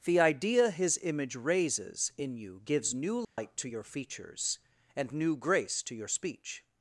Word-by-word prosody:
The 175 0 +5
idea 205 - +6
his 180 -2 +3
image 145 -6 -2
raises 160 +4 +1
in 140 -4 -5
you 95 -4 -13
gives 150 +3 +2
new 185 - -2
light 115 - -8
to 130 - -2
your 115 -4 -7
features, 135 +4 -4 0.4
and 140 -3 -3
new 160 +2 +1
grace 160 +9 +2
to 120 - -7
your 110 -2 -9
speech. - - -4
150 Hz, 165 wpm, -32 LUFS, 125-175 Hz, 0.4 s, idea